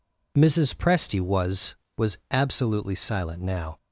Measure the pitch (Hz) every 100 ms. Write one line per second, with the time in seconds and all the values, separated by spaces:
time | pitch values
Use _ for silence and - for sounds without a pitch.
0 | _ _ _ 143 156 165 147 - 170 175
1 | - 98 90 95 90 95 - - _ -
2 | 110 - _ 131 139 - 120 107 101 95
3 | - 104 85 85 92 92 80 - _